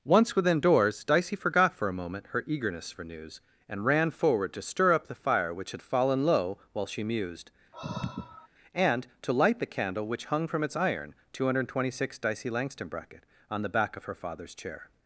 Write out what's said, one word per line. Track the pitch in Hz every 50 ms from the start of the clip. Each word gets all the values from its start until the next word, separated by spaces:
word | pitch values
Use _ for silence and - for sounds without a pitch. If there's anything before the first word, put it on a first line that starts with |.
| _
Once | 131 165 214 226 - -
within | 190 180 180 170 151
doors | - 180 170 123 101 104 104 - -
Dicey | - 147 170 196 - 208
forgot | - - 185 - 180 185 175 -
for | - 107
a | 98 92
moment | 92 90 85 92 101 - -
her | - 120 -
eagerness | 160 151 147 120 104 85 82 - -
for | - - 85
news, | 82 82 78 80 78 - - _ _ _ _ _
and | - 107 101 104
ran | 127 143 156 160 165
forward | - - - 156 127 104 95 87 -
to | 101
stir | - - - - 190 185 170
up | 151 -
the | - 127
fire | - _ 135 120 104 87 85 85
which | 92 95 -
had | - -
fallen | - _ - 123 127 135 135 135 139
low | 165 165 113 90 90 101 _ - _
while | _ 107 98
she | - - - 107
mused, | 107 117 113 98 87 85 - - - _ _ _ _ - - - - - - - - - - - - - - - _ _ _ _ -
and | - 170 190 160 120 120 123 - _ _
to | - -
light | 127 127 156 208 233 233
the | -
candle | - - - 110 95 92 107 107
which | 107 120 - -
hung | - 151 151 165
from | 156 - 156
its | 151 143 -
iron | 156 185 175 110 78 73 73 78 _ _ _
two | - - 135
hundred | 131 127 131 127
twenty | 123 - 135 127 131 123 -
six | 139 131 - -
DICEY | - - 110 - - 123
LANGSTON | 113 117 135 139 - - 104
bracket | 80 85 82 - _ - - _ _ _ _ _ _
on | 107 104
the | 104 95
back | - 113 107 - -
of | 113 -
her | - 95
father's | - - 87 82 78 85 - -
chair. | - - 92 78 76 - - _ _ _